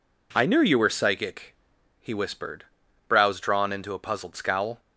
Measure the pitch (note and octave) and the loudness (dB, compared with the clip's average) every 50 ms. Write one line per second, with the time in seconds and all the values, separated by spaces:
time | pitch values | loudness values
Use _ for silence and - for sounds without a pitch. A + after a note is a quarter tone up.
0 | _ _ _ _ _ _ - A2+ B2 E3+ A#3+ E4+ D#4 G3+ C#3+ A#2 A2 G2 - - | _ _ _ _ _ _ 0 0 2 4 4 4 4 4 4 4 4 2 0 0
1 | A#2 G#2 G2 - A2 F#2+ - - - - _ _ _ _ _ _ _ _ _ _ | 0 0 0 -2 -6 -10 -10 -14 -20 -20 _ _ _ _ _ _ _ _ _ _
2 | _ - A2 G2+ G2+ F#2 - _ - D#2 D2+ D#2 - _ _ _ _ _ _ _ | _ -8 -4 -4 -4 -6 -6 _ -12 -12 -12 -16 -18 _ _ _ _ _ _ _
3 | _ _ A2+ G#2+ G#2 G2+ G2 - - - G2+ G2+ G2+ G2+ G2+ G2 F#2+ G2+ G2 F#2 | _ _ 4 4 6 4 2 -2 -2 0 0 2 0 0 -2 -6 -6 -8 -10 -8
4 | - - G#2+ G2 - F2 - - - G2 F#2+ F#2+ G2+ A2 A#2 - _ _ _ | -6 -6 -6 -6 -8 -14 -14 -6 -4 -2 -2 0 -2 -4 -6 -12 _ _ _